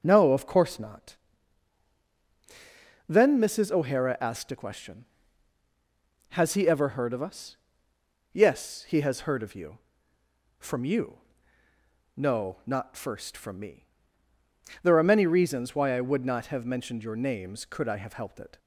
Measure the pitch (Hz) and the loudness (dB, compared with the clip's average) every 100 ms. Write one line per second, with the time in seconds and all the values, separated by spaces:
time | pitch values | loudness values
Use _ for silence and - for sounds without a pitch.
0 | 160 208 156 135 - 185 170 - 107 101 | 6 6 6 2 2 2 2 -2 -14 -16
1 | - - _ _ _ _ _ _ _ _ | -20 -20 _ _ _ _ _ _ _ _
2 | _ _ _ _ _ - - - - _ | _ _ _ _ _ -20 -20 -20 -20 _
3 | - 170 269 277 214 - 196 180 135 135 | 2 6 6 4 2 0 0 0 0 -2
4 | 127 120 120 117 - 127 104 104 - 95 | -2 -2 -4 -6 -12 -12 -12 -14 -16 -20
5 | 127 _ _ _ _ _ _ _ _ _ | -20 _ _ _ _ _ _ _ _ _
6 | _ _ _ - 160 202 185 151 139 131 | _ _ _ -2 0 2 2 2 0 -2
7 | 120 123 170 - - _ _ _ _ _ | -4 -4 -8 -10 -20 _ _ _ _ _
8 | _ _ _ - 202 123 - - - 156 | _ _ _ 6 6 6 -12 -16 -2 0
9 | 143 127 - 131 110 98 78 110 _ _ | 0 -4 -4 -4 -6 -10 -14 -16 _ _
10 | _ _ _ _ _ _ - 131 131 220 | _ _ _ _ _ _ -8 -6 -2 -2
11 | - - _ _ _ _ _ _ _ _ | -4 -12 _ _ _ _ _ _ _ _
12 | _ - 139 117 95 92 - 135 - - | _ -4 -2 -2 -4 -10 -6 -6 -6 -10
13 | 139 104 - - 110 95 101 67 _ _ | -10 -8 -12 -14 -14 -12 -14 -16 _ _
14 | _ _ _ _ _ _ - - 180 165 | _ _ _ _ _ _ -20 -2 4 6
15 | 170 214 180 180 175 135 127 147 139 127 | 6 4 6 4 2 -2 -6 -2 0 -2
16 | 127 139 127 123 - 135 120 127 - 117 | -2 -2 -2 -4 -4 -8 -4 -6 -6 -10
17 | 110 110 135 113 92 101 - - 120 104 | -8 -6 -4 -4 -8 -14 -14 -6 -6 -6
18 | 101 - 107 - - - | -8 -12 -12 -12 -20 -20